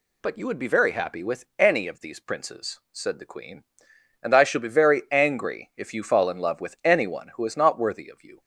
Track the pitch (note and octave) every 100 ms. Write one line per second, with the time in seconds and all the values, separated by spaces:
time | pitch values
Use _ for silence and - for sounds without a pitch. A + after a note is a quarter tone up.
0 | _ _ - G#3+ - E3 B2 F#3 C3+ -
1 | E2 E2+ F#2+ B2+ _ - G3+ C#3 F2 E2
2 | D#2+ D2+ - E2+ - - - - _ -
3 | - E2+ - - A#1+ D#2 _ _ _ _
4 | _ _ A#2 B2+ C#3+ C#3+ A#2 B2+ D3+ D3
5 | - C#3+ D3 C3 F#2 A#1+ - - G2+ A2
6 | G2+ A2 F#2 F2+ F2 D#2+ F2 _ E3 E3+
7 | G2+ D2 - - A2+ C#3+ D#3 A#2 A2 F#2
8 | - D#2 - -